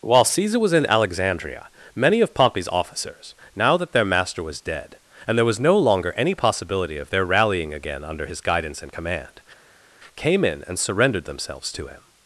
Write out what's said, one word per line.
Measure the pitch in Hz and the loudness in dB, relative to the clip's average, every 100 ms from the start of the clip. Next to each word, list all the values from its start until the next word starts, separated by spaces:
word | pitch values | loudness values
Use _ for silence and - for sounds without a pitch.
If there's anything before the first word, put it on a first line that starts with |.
While | 107 123 | 6 6
Caesar | 117 - 208 233 | 6 2 0 2
was | 214 | 4
in | 165 143 | 2 4
Alexandria, | 110 104 87 95 85 76 64 - - - | 2 2 0 0 0 -6 -14 -18 -20 -14
many | - 135 226 | 0 2 4
of | 220 | 0
Pompey's | - 123 98 85 | 4 2 2 -2
officers, | 90 - - - - - - - | -2 -2 -8 -10 -12 -20 -20 -16
now | 95 117 170 | 0 2 2
that | 175 | 2
their | 123 | 0
master | 101 92 92 - | 2 0 0 -6
was | 80 73 | -8 -8
dead, | - 78 - - _ - - | -8 -8 -10 -20 _ -12 -2
and | 113 | 2
there | |
was | 117 107 | 2 2
no | 143 202 | 2 4
longer | 131 95 85 | 4 2 0
any | - 147 | -2 -4
possibility | 196 117 - 90 95 85 76 | 2 0 0 -4 -4 -4 -6
of | 71 | -4
their | 95 | -2
rallying | 92 95 110 92 76 | 2 2 2 0 -4
again | 76 76 69 | -8 -8 -8
under | 76 78 | -8 -8
his | 76 80 | -8 -6
guidance | - 85 78 76 | -2 -2 -4 -12
and | 71 | -14
command, | - 85 85 - - _ - _ _ _ _ - | -10 -6 -6 -8 -20 _ -20 _ _ _ _ -20
came | - 151 196 | -4 0 2
in | 123 73 73 | 0 -2 -8
and | 90 | -6
surrendered | - 98 131 98 | -2 2 2 0
themselves | 73 71 - 69 - | -6 -10 -10 -10 -10
to | - 71 | -10 -12
him. | 67 _ _ | -16 _ _